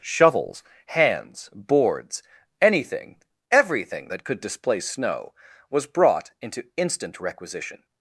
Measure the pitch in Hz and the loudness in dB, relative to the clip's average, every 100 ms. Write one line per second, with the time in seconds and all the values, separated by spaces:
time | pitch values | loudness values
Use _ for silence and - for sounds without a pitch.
0 | - - 165 117 55 - _ _ - 160 | -8 6 6 6 -6 -12 _ _ -8 2
1 | 143 80 50 - - - 101 143 113 69 | 2 2 -8 -20 -20 -20 0 2 4 0
2 | - - _ - _ _ 208 185 - - | -8 -14 _ -20 _ _ 4 4 -2 -10
3 | - - _ _ _ 262 214 131 87 78 | -10 -20 _ _ _ 2 2 -4 -4 -10
4 | 67 92 - 123 104 - - 101 - - | -10 -12 -6 -6 -6 -6 -2 -2 -4 -6
5 | 120 65 - _ - _ _ 143 139 - | -4 -4 -10 _ -20 _ _ -4 -2 4
6 | 160 80 - _ 113 120 - - 175 - | 4 4 -6 _ -12 -12 -10 -4 -4 -4
7 | 90 - 90 - 85 87 - - _ _ | -10 -8 -8 -8 -12 -12 -12 -16 _ _